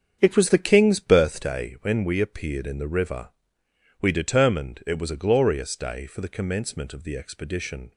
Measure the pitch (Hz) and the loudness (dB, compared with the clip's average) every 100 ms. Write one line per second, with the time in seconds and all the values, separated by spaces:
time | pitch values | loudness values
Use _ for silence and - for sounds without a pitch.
0 | _ _ 185 - 185 180 - 208 214 190 | _ _ 4 4 2 2 6 6 6 2
1 | - 90 76 - 71 65 60 64 101 113 | 6 6 6 -2 -8 -6 -8 -8 -4 -2
2 | 90 92 104 - 78 69 65 69 73 87 | 0 -2 -4 -6 -6 -6 -6 -8 -4 -2
3 | 87 64 60 _ _ _ _ _ _ _ | -4 -6 -14 _ _ _ _ _ _ _
4 | 98 82 80 127 135 87 67 64 - 82 | 0 0 0 2 2 2 -6 -10 -6 -4
5 | 80 73 95 123 123 71 62 - 64 62 | -4 -4 2 4 4 0 -6 -8 -8 -8
6 | 69 - 95 - 92 95 117 - 69 69 | -12 -10 -10 -6 -4 -4 -6 -10 -10 -10
7 | 78 67 - - 73 90 - 67 64 | -10 -10 -10 -14 -8 -8 -8 -12 -14